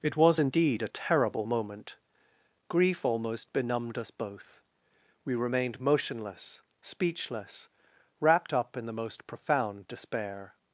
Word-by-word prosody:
It 150 0 -1
was 165 +1 +8
indeed 145 -4 +3
a - - -1
terrible 110 -1 +1
moment! 105 -3 -4 0.7
Grief 180 0 +3
almost 115 -1 -1
benumbed 120 -2 -1
us 115 -3 -5
both. 100 -3 -10 0.6
We 130 - -1
remained 125 +1 0
motionless, 115 -9 -1 0.2
speechless, 145 - -4 0.5
wrapped 160 +1 +5
up 125 0 0
in 120 -2 -5
the 115 - -6
most 115 0 -7
profound 105 - -1
despair. 100 -2 -7
120 Hz, 125 wpm, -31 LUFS, 110-150 Hz, 0.7 s, was